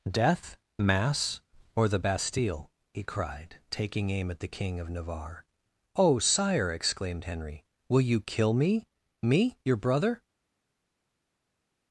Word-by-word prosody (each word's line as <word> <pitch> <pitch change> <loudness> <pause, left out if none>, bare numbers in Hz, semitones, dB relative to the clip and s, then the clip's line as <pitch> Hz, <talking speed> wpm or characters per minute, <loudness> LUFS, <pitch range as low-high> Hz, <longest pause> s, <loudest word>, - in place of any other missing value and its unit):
"Death, 135 - +1 0.2
mass, 105 +9 +2 0.3
or 115 -1 +4
the 105 -1 0
Bastille!" 95 - -1 0.2
he 105 - -7
cried, 80 -5 -7 0.2
taking 105 -2 -3
aim 95 -2 -3
at 85 -3 -9
the - - -5
King 90 -3 -6
of 85 -1 -9
Navarre. 85 -1 -9 0.5
"Oh, 165 -10 +6
sire!" 175 - +4
exclaimed 85 +1 -2
Henry, 80 -3 -9 0.3
"will 130 +1 +6
you 120 -4 +2
kill 110 +1 +1
me, 190 - +2 0.4
me, 195 - +3
your 130 -2 +3
brother?" 140 - +1
105 Hz, 125 wpm, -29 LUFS, 85-130 Hz, 0.5 s, Oh